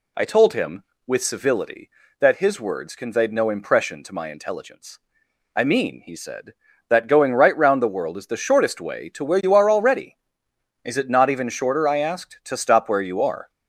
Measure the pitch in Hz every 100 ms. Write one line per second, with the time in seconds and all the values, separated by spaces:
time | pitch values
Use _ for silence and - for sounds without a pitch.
0 | _ - 104 220 220 117 76 85 _ _
1 | - 127 - 107 131 113 80 - - _
2 | _ _ 135 131 196 202 104 71 - -
3 | 120 113 113 110 110 104 - 123 - 78
4 | - 95 80 76 - 90 - - - -
5 | _ _ _ _ _ - 131 233 131 60
6 | - 82 - 55 - _ _ _ _ 117
7 | 117 147 139 123 165 151 143 135 120 95
8 | 82 90 - 113 - 277 165 - 80 62
9 | 78 - 143 190 185 202 208 214 233 269
10 | - _ _ _ _ _ _ _ - 120
11 | 131 123 131 131 123 - 127 139 151 147
12 | 151 180 - - - 127 - 113 - 101
13 | 92 92 131 - - _